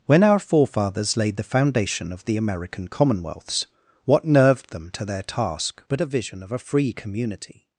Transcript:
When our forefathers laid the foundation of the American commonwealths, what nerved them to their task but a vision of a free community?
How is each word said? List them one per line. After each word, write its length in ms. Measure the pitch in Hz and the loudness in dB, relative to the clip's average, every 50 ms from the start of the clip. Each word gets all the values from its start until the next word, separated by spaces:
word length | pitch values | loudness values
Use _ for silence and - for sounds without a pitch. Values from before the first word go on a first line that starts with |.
| _ | _
When 160 | - 139 170 202 | 4 6 6 6
our 160 | 214 208 196 | 6 4 2
forefathers 760 | - - 170 156 139 - - 110 101 98 92 107 104 - - | 2 2 4 4 4 4 2 -2 -2 -2 -2 -4 -4 -2 -2
laid 220 | 113 107 107 101 | 0 0 0 -2
the 140 | 104 110 - | -4 -6 -2
foundation 600 | - 127 139 147 127 120 101 - - - 87 85 | 0 2 2 2 2 0 -2 -2 -4 -6 -6 -8
of 140 | 90 90 - | -10 -8 -4
the 100 | - 107 | -2 -2
American 520 | 107 110 104 95 87 87 90 - - 92 | 0 0 -2 -2 -4 -8 -10 -10 -10 -10
commonwealths, 800 | 87 - - 147 139 117 92 85 80 73 - _ - - - - _ _ _ _ _ _ _ _ | -10 0 0 2 2 2 0 -2 -8 -10 -12 _ -8 -6 -6 -6 _ _ _ _ _ _ _ _
what 200 | - 135 160 - | 2 2 2 4
nerved 460 | 160 147 139 131 135 135 - - _ | 4 6 6 6 6 4 2 -2 _
them 180 | - 87 82 87 | -14 -12 -12 -12
to 140 | - - 107 | -10 -10 -6
their 160 | 98 98 95 | -6 -6 -6
task 640 | 92 - - - 113 92 78 82 - - - - _ | -8 -6 -4 -2 -2 -2 -2 -4 -6 -8 -8 -12 _
but 140 | _ 143 135 | _ -4 -4
a 60 | 175 | -4
vision 340 | 139 135 127 101 - - 95 | -2 -2 -4 -4 -4 -12 -12
of 100 | 95 95 | -10 -8
a 80 | 120 | -10
free 360 | 127 - - - 143 143 127 - | -10 -8 0 0 0 0 0 -4
community? 720 | - - 107 98 110 123 113 98 - - - - _ _ _ _ | -6 -10 -8 -6 -4 -4 -4 -6 -8 -12 -18 -18 _ _ _ _